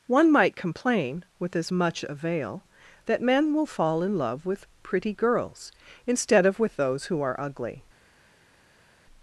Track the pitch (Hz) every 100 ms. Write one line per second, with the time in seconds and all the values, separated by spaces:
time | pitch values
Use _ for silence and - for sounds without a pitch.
0 | - 254 330 285 185 - 175 - 247 226
1 | 127 160 - _ 180 175 165 180 175 -
2 | - 143 165 170 113 143 _ _ - -
3 | - 226 240 262 311 302 302 - 160 160
4 | 185 196 120 131 180 196 - _ - 185
5 | 214 202 226 214 95 - - _ - -
6 | - 247 - 214 185 196 220 - 135 135
7 | - 160 135 - 143 131 117 101 - _
8 | _ _ _ _ _ _ _ _ _ _
9 | _ -